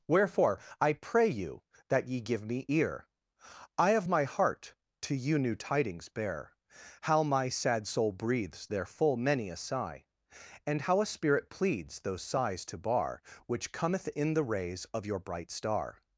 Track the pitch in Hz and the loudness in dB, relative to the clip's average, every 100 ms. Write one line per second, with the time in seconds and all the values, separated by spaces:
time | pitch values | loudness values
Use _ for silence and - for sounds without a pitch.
0 | - 175 202 - 143 98 - - 151 147 | 4 4 4 4 2 2 -8 0 2 2
1 | - 233 226 113 82 62 _ _ _ 131 | 2 4 4 2 -4 -8 _ _ _ 0
2 | 123 127 107 110 107 123 - 156 113 69 | 0 -6 0 -2 0 -6 0 2 2 -2
3 | - _ _ _ - - - - 180 220 | -14 _ _ _ -20 -20 -8 2 4 4
4 | 180 170 139 - 160 - - _ _ _ | 4 2 2 2 2 2 -14 _ _ _
5 | - 139 131 156 127 110 - 143 120 85 | -4 -2 2 2 2 -2 0 0 0 -4
6 | - - 107 78 - _ _ - - - | -10 -4 -4 -4 -10 _ _ -20 -20 -8
7 | - 156 151 135 131 - 131 117 104 - | 2 2 4 2 0 -2 0 0 0 0
8 | 110 92 113 127 92 - - 101 90 - | 0 0 0 0 -2 -8 -6 -4 -4 0
9 | 156 120 131 143 98 82 - 131 95 69 | 0 2 0 0 -2 -8 -6 -4 -4 -10
10 | _ _ _ - - - - 147 139 190 | _ _ _ -20 -20 -10 -4 -2 2 2
11 | 214 - 156 143 - - 190 113 71 - | 2 0 2 2 0 -2 0 0 -6 -8
12 | 101 92 - 135 120 92 - 92 104 120 | -6 -4 -2 -2 -2 -4 -8 -6 0 0
13 | 71 60 - - - 120 - - 170 185 | 0 -6 -14 -20 -6 -6 -4 -4 -2 -2
14 | - 147 151 156 131 101 90 92 - 113 | -4 -2 0 0 0 -2 -2 -6 -6 -6
15 | 101 98 90 85 85 - 110 104 65 - | -4 -6 -4 -8 -8 -6 -2 -2 -2 -10
16 | _ | _